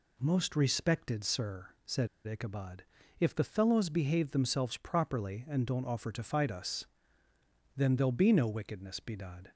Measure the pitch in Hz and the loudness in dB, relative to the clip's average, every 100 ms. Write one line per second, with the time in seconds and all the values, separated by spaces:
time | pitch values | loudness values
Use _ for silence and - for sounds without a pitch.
0 | _ _ 135 185 - 151 135 - - 165 | _ _ 0 2 2 2 2 2 0 0
1 | - 110 104 - 104 95 92 _ - - | -2 -4 -2 -2 -4 -6 -12 _ -6 -2
2 | 117 _ 110 110 113 101 95 92 - _ | -2 _ -10 -6 -6 -6 -8 -12 -18 _
3 | - - 170 - 143 - 220 226 185 151 | -20 0 0 2 0 2 4 4 4 0
4 | 143 170 143 139 127 139 123 - - 170 | 2 0 2 0 2 0 -2 -4 -2 -2
5 | 156 127 98 101 127 139 120 127 127 120 | 0 -2 -4 -6 -2 -2 0 -2 -2 -4
6 | 117 104 113 151 143 92 - - - _ | -4 -8 -4 0 0 -4 -8 -10 -12 _
7 | _ _ _ _ _ _ _ 131 135 131 | _ _ _ _ _ _ _ 0 2 4
8 | 131 123 202 202 117 107 - 98 95 - | 2 4 6 6 4 -2 -6 -10 -8 -10
9 | - 104 95 90 95 | -8 -8 -10 -12 -16